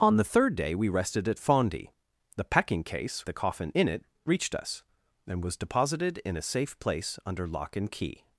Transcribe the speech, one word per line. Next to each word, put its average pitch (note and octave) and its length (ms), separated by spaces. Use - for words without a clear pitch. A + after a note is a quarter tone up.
On G#3+ 160
the D3+ 60
third A#3 320
day D#2+ 180
we G#2 160
rested F#2 380
at G#2+ 100
Fondi. A2+ 540
The G2 80
packing F2+ 400
case, - 460
the F2+ 80
coffin F2 400
in F3+ 160
it, - 160
reached - 280
us, - 280
and F2+ 160
was F2 140
deposited D#3 640
in F#2 180
a D#2 60
safe - 380
place - 440
under F2+ 240
lock D2+ 300
and G2+ 120
key. - 360